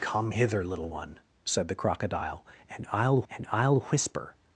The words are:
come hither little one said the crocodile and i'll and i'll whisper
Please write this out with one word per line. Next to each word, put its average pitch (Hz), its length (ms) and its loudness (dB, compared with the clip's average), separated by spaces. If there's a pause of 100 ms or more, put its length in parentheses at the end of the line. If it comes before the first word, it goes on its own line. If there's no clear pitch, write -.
come 110 300 0
hither 104 340 2
little 85 240 -4
one 76 320 -10 (240)
said 90 240 0
the 92 80 -4
crocodile 85 680 -2 (240)
and - 240 -10
i'll 123 360 4
and - 240 -10
i'll 131 380 4
whisper - 440 -2 (200)